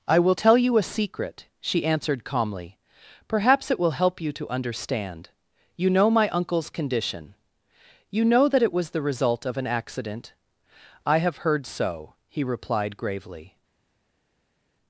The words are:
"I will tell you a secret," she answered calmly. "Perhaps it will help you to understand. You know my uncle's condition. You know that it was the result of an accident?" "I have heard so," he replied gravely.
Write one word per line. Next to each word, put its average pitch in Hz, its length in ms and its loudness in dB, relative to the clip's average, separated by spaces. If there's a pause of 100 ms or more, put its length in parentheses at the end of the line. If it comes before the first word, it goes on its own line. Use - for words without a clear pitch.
"I 156 100 4
will 175 160 4
tell 220 260 6
you 247 200 2
a 202 60 4
secret," - 680 -6 (100)
she - 260 -2
answered 151 380 0
calmly. 104 560 -4 (480)
"Perhaps 233 420 2
it 269 120 0
will 156 180 0
help 180 240 0
you 151 100 -2
to - 180 -10
understand. 113 800 -6 (460)
You 185 140 0
know 196 220 4
my 220 180 2
uncle's 170 400 -2
condition. 110 640 -4 (800)
You 220 120 0
know 240 240 6
that 269 140 4
it 214 120 2
was 175 180 -2
the 156 100 -2
result 127 420 0
of 127 140 -4
an 127 80 -4
accident?" 117 680 -6 (680)
"I 151 140 2
have 165 200 0
heard 151 280 -2
so," 85 480 -6 (140)
he 147 160 -6
replied 110 520 -4
gravely. 92 600 -8 (1300)